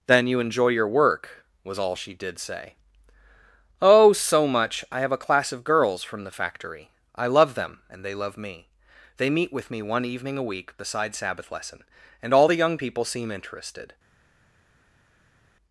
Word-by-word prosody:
"Then 125 -1 +6
you 125 0 0
enjoy 120 +1 +1
your 115 -3 +1
work?" - - +1 0.2
was 95 +1 -10
all 95 -2 -3
she - - -11
did - - -10
say. - - -11 1.1
"Oh, 210 +2 +10
so 155 -6 +2
much! 115 -4 -1
I 130 +1 -5
have 135 0 -2
a 135 - 0
class 140 -1 +1
of 125 -3 -11
girls 155 - +2
from 105 -2 -12
the 95 - -14
factory. 85 - -9 0.3
I 125 - -3
love 150 +1 +5
them, - - -8
and 95 +1 -20
they 100 0 -7
love 100 +1 -8
me. 95 -5 -14 0.5
They 130 +2 0
meet 170 +4 -1
with - - -9
me 115 -3 -8
one 120 +4 -3
evening 130 +3 -7
a 130 - -5
week, 95 -6 -9
beside - - -6
Sabbath - - -7
lesson, - - -12 0.4
and 115 +3 -3
all 145 +3 +8
the 170 +2 +3
young 165 -1 0
people 120 -5 -5
seem 115 -3 -6
interested. 95 -3 -13
125 Hz, 180 wpm, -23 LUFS, 105-140 Hz, 1.1 s, Oh